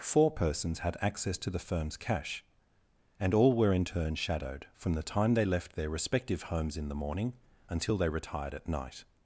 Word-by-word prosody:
Four 155 0 +6
persons 80 - -1
had 85 +1 -2
access 100 -2 -1
to 95 - -4
the 90 -2 -3
firm's 80 -4 -3
cash, - - -3 0.8
and 95 - +1
all 125 +5 +8
were 110 -4 +5
in 90 -1 +3
turn 80 -2 -2
shadowed 65 -2 -3
from 90 - -2
the 80 -1 -2
time 110 +6 +3
they 110 -2 +5
left 90 -1 -1
their 75 0 -3
respective 90 - -1
homes 80 -3 -3
in 75 -2 -5
the 70 - -6
morning 90 +12 -2 0.4
until 95 +5 0
they 85 -4 +2
retired 75 -3 -5
at - - -10
night. 65 -6 -5
85 Hz, 195 wpm, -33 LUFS, 80-100 Hz, 0.8 s, all